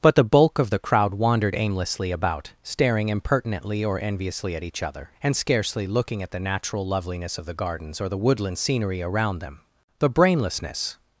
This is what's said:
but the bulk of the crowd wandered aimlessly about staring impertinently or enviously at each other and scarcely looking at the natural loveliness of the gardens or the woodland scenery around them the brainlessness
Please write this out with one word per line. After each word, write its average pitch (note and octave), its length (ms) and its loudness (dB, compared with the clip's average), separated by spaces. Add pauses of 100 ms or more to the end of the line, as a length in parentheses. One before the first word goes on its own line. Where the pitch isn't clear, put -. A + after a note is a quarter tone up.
but D#3+ 140 8
the C3+ 80 8
bulk C#3+ 340 6
of A#2+ 140 0
the G#2 80 0
crowd G#2 340 2
wandered G#2+ 420 2
aimlessly F#2+ 540 -2
about E2+ 440 -2 (100)
staring A2 460 0
impertinently G#2+ 760 -2
or G2 160 -2
enviously F#2+ 540 -4
at D#2+ 80 -6
each - 180 -8
other D2 300 -8 (100)
and C#3+ 160 0
scarcely A2 480 -2
looking G#2+ 380 -2
at F2+ 80 -10
the F#2 80 -6
natural F#2+ 480 -4
loveliness F2+ 500 -4
of E2+ 80 -12
the E2+ 80 -8
gardens E2 480 -6
or G2 80 -4
the F#2+ 80 -4
woodland G2+ 400 0
scenery G2 460 -2
around G2 360 -2
them C#2 220 -12 (380)
the D3 100 2
brainlessness B2+ 880 0 (220)